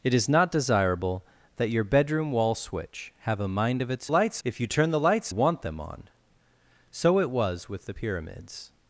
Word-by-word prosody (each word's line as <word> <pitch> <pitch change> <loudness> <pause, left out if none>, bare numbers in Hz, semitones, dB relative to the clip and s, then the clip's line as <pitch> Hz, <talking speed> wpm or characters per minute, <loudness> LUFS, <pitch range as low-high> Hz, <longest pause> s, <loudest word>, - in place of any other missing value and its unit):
It 130 -1 +2
is 120 -4 +3
not 170 +5 +5
desirable 95 - +1 0.3
that 115 - 0
your 115 -1 +1
bedroom 145 +6 +2
wall 115 -2 +2
switch - - -9
have 110 -2 -3
a 100 - -3
mind 110 +7 0
of 130 - -7
its 130 - -6
lights; 190 +8 +2
if 125 -2 -5
you 120 - -2
turn 155 +1 +2
the 155 -2 +1
lights 195 +8 +2
want 165 0 +1
them 80 -1 -8
on. 75 - -13 0.9
So 175 +3 +3
it 185 -7 +1
was 100 -8 -2
with 100 -2 -11
the 100 - -9
Pyramids. 95 -7 -9
120 Hz, 195 wpm, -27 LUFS, 100-155 Hz, 0.9 s, not